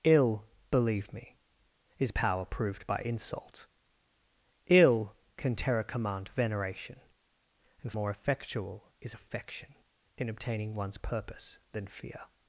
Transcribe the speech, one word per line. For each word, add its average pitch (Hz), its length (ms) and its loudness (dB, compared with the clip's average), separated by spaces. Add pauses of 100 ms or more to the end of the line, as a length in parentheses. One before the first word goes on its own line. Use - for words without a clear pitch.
Ill, 127 440 6 (240)
believe 113 420 2
me, - 240 -16 (600)
is 120 120 0
power 92 360 0
proved - 420 -4
by 101 180 -2
insult; - 640 -8 (1000)
ill 123 480 6 (200)
can 123 200 0
terror 117 260 0
command 101 460 -4
veneration, 107 720 -2 (800)
and 120 100 -6
more 104 180 -2
effectual 101 920 -6
is - 120 -10
affection - 640 -12 (420)
in 120 120 -4
obtaining 107 460 -4
one's 98 220 -4
purpose - 640 -6 (140)
than 101 160 -6
fear. - 400 -14 (200)